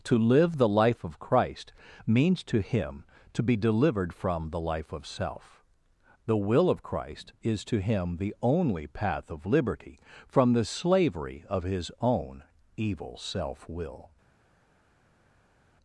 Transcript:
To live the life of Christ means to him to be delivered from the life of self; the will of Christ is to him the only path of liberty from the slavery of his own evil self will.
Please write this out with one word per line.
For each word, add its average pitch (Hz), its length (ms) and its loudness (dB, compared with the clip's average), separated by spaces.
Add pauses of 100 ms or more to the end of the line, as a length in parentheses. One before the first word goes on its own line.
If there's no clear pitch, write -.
To 123 120 4
live 139 400 4
the 120 120 4
life 107 340 2
of 82 160 -10
Christ - 540 -2 (320)
means 143 400 4
to 113 160 0
him 71 440 -4 (280)
to 127 100 -2
be 120 120 4
delivered 110 580 2
from 82 360 -4
the 85 100 -6
life 80 340 -4
of 78 120 -10
self; - 580 -10 (640)
the 110 120 0
will 117 320 2
of 110 140 -2
Christ - 580 -10
is 110 240 -2
to 113 140 -2
him 90 380 -2
the 98 240 -4
only 117 460 0
path 80 440 -4
of 80 140 -12
liberty 107 540 0 (280)
from 123 260 4
the 117 120 4
slavery 90 840 -2
of 95 140 0
his 92 280 -4 (100)
own 71 420 -2 (340)
evil 90 400 -4
self - 500 -8
will. 80 440 -10 (1700)